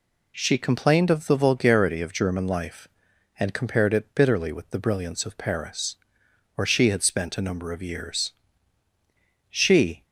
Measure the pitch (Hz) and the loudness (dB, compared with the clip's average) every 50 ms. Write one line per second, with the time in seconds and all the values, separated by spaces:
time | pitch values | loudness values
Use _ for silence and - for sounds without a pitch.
0 | _ _ _ _ _ _ _ - - - 143 127 - - 123 - - 147 151 165 | _ _ _ _ _ _ _ -6 0 0 0 0 0 -2 -2 2 4 4 4 4
1 | 180 175 170 151 - - 147 135 139 135 131 127 - 123 117 110 98 82 80 80 | 4 2 0 -2 2 0 0 4 4 2 2 4 4 4 4 4 4 2 0 -4
2 | 85 82 - - 107 95 92 95 95 92 92 87 82 80 - - - _ _ _ | -6 -6 -2 -2 0 0 0 -2 -2 -2 -2 -4 -4 -8 -12 -20 -20 _ _ _
3 | _ _ _ _ _ _ _ - 107 98 - - 127 113 - 120 107 101 107 107 | _ _ _ _ _ _ _ -4 -4 -4 -2 -6 -6 -2 2 2 2 2 2 0
4 | - _ _ - 143 131 117 90 82 80 76 82 - _ - 95 - 117 104 95 | -2 _ _ 2 4 4 2 0 -2 -6 -8 -8 -10 _ -8 -4 -2 -2 -2 -2
5 | 90 87 85 - - 90 - - - 107 90 80 73 - - - - - - _ | -6 -8 -6 -8 -8 -8 -10 -8 -6 -4 -4 -4 -6 -10 -10 -8 -10 -10 -10 _
6 | _ _ _ _ _ _ _ _ _ _ _ - 98 - - - 131 110 101 92 | _ _ _ _ _ _ _ _ _ _ _ -6 -2 -2 2 4 4 4 2 2
7 | - - - 98 90 82 - - 95 92 90 87 85 85 85 82 92 87 85 78 | -2 -2 -2 -2 -6 -4 -6 -6 -4 -4 -6 -6 -8 -8 -8 -8 -8 -8 -8 -8
8 | - - - - - - _ _ _ _ _ _ _ _ _ _ _ _ _ _ | -10 -8 -6 -6 -6 -8 _ _ _ _ _ _ _ _ _ _ _ _ _ _
9 | _ _ _ _ _ _ _ _ _ _ - - - - 190 165 107 82 82 - | _ _ _ _ _ _ _ _ _ _ -4 -2 4 6 6 6 6 2 -2 -10
10 | _ _ | _ _